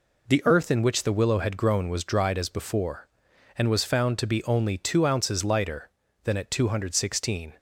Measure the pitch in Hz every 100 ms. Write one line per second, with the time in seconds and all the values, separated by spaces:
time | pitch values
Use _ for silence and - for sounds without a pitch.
0 | _ _ - 135 220 175 - 123 117 -
1 | - 101 113 107 - 95 110 104 90 87
2 | - 107 95 92 87 101 - 110 87 73
3 | - _ _ _ _ - 117 107 - 127
4 | 123 120 110 110 - 120 110 95 - 170
5 | 156 135 - 98 104 110 92 73 - _
6 | _ _ - 101 - - 113 110 95 -
7 | 101 - - 92 82 -